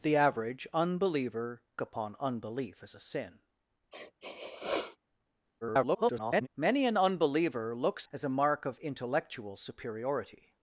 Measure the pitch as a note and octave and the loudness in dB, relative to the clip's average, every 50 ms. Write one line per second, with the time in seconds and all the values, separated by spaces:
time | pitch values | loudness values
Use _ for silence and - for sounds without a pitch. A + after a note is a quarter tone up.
0 | - D#3 D3+ D3 D3 C#3+ A#2+ A#2 A2 A#2 B2+ C3+ - - - D#3+ E3+ F3 F3+ F3+ | 4 4 6 6 6 6 4 2 -4 -4 -6 -8 -10 -2 0 0 2 2 2 2
1 | G3 F#3+ D#3+ C#3+ B2+ A#2 G#2 A2+ A#2 A#2+ A#2+ A2+ _ _ _ - B2+ - - A#2+ | 2 2 2 0 -2 -2 -2 -4 -6 -6 -8 -10 _ _ _ -6 -6 -4 -4 -4
2 | G#2+ G#2 G2+ - C#3 C3+ B2 A2+ A2 G#2+ A2+ C3 C3+ G2 - - - - - - | -4 -4 -4 -4 -2 -2 -2 -2 -6 -4 -4 -4 -4 -6 -8 -12 -12 -12 -10 -8
3 | - - - D3 A2+ F2+ - - _ _ _ _ _ _ _ _ _ _ - - | -6 -4 -4 -4 -6 -8 -14 -20 _ _ _ _ _ _ _ _ _ _ -16 -16
4 | - - _ _ - - - - - - - - - - - - - - - _ | -16 -16 _ _ -14 -14 -12 -12 -12 -12 -12 -8 -4 -2 -2 -2 -2 -6 -14 _
5 | _ _ _ _ _ _ _ _ _ _ _ _ A#2 A#2 A2 C3+ A#2+ C3 E3+ - | _ _ _ _ _ _ _ _ _ _ _ _ -6 0 2 2 4 4 2 4
6 | G#3+ A3+ B2+ A2+ A2 A2+ D3 G3+ B3 - _ - D3 F#3 B3 C#4+ C4+ A#3+ G#3+ G3+ | 2 0 0 0 -2 0 0 0 0 -2 _ 0 2 2 4 4 4 4 4 4
7 | F#3+ F#3+ F#3+ D#3+ E3 C#3+ C#3 D#3+ E3+ D#3+ B2+ A#2+ A2 A2+ A#2+ A#2+ C3+ F#3 G3+ - | 4 4 4 4 2 4 4 2 2 2 0 -2 -4 -4 -4 0 0 0 0 0
8 | - - - C#3 - C3+ C3 C3+ C#3+ D3 D3 C#3 - C#3+ A#2+ - - D3+ B2+ - | -8 -6 -6 -4 -2 0 2 4 4 4 4 2 -2 -6 -6 -4 -8 -8 -6 -4
9 | B2+ A#2+ C3 D#3+ - - - - G#2+ G2+ G2 - - - - - - A#2+ G#2+ A2 | -4 0 0 0 0 -2 -10 -10 -8 -10 -10 -8 -10 -10 -10 -8 -8 -8 -6 -4
10 | A#2 C3+ C#3+ B2+ G2 - - - _ _ _ _ | -2 -2 -2 -2 -4 -6 -14 -20 _ _ _ _